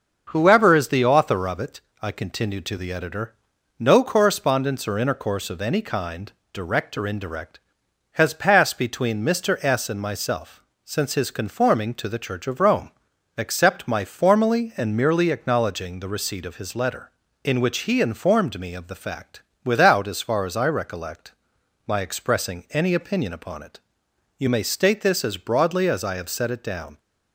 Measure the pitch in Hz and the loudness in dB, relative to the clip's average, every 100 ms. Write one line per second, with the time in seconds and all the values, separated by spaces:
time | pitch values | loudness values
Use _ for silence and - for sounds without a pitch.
0 | _ _ - 160 170 214 208 156 131 135 | _ _ -4 4 6 8 8 6 4 2
1 | 120 147 - 101 92 87 123 - _ _ | 6 4 4 0 0 -4 -8 -12 _ _
2 | 104 - 95 - 113 98 - 95 92 90 | -8 -6 -8 -4 -4 -4 -8 -8 -6 -6
3 | 87 101 113 _ _ _ _ _ 117 208 | -8 -8 -10 _ _ _ _ _ 6 6
4 | 254 220 208 - 147 135 135 135 - 101 | 6 4 4 2 0 0 0 -4 -4 -2
5 | 127 131 110 98 - 90 104 196 214 104 | 0 -2 -2 -4 -4 -6 -2 -4 -4 -6
6 | 85 85 101 _ _ - 85 127 - - | -6 -10 -12 _ _ -10 -2 -2 -2 -6
7 | 101 107 95 80 80 - _ _ _ _ | -4 -4 -6 -8 -10 -20 _ _ _ _
8 | _ - 160 - 185 196 151 - 120 - | _ 0 0 2 4 4 4 -2 -6 -2
9 | 120 107 120 180 - 180 139 123 - 104 | -2 0 0 -2 -2 -2 0 0 -2 -6
10 | 101 101 - 95 - - _ _ - - | -6 -6 -4 -6 -8 -20 _ _ -6 -4
11 | 139 - 123 - 107 - 240 135 107 120 | -2 -2 -2 -4 -8 0 2 2 0 -6
12 | 104 117 - 92 - 131 202 127 - _ | -8 -8 -8 -8 -8 2 2 2 -4 _
13 | _ _ _ - 113 - 180 190 - 107 | _ _ _ -10 -6 4 4 2 -4 -2
14 | 98 - 180 214 220 233 233 - 113 107 | -4 2 4 6 4 0 -4 -4 -2 2
15 | 139 170 175 135 - 120 110 92 92 90 | 2 2 0 -2 0 0 0 -4 -10 -10
16 | 95 101 - 98 101 - 95 113 123 - | -8 -6 -6 -8 -12 -12 -10 -4 -4 -6
17 | - _ _ _ - 123 123 - - 254 | -18 _ _ _ -2 0 0 -2 -2 0
18 | 147 107 170 220 160 92 90 90 85 - | 0 0 2 2 2 -4 -10 -10 -12 -10
19 | 104 87 - - _ _ 127 117 185 110 | -10 -10 -14 -20 _ _ -2 6 6 6
20 | 98 90 - 107 92 107 139 135 - 87 | 0 -8 -4 -2 -2 -2 -2 -2 -8 -10
21 | 80 80 - _ _ _ _ _ - 104 | -12 -12 -20 _ _ _ _ _ -4 -4
22 | 92 - - 113 - 87 _ 147 185 175 | -4 -6 0 0 0 -10 _ -2 0 -2
23 | - 196 104 85 - 78 - - _ _ | -2 -4 -4 -6 -12 -14 -16 -20 _ _
24 | _ _ _ _ 131 120 95 - 190 214 | _ _ _ _ -2 0 -2 0 0 2
25 | 196 185 120 92 - 120 165 180 185 107 | 0 0 -4 -8 -2 0 2 0 -2 -2
26 | 101 92 92 - 120 120 - 90 76 73 | -4 -6 -8 -6 -4 -4 -6 -8 -10 -18
27 | _ _ _ | _ _ _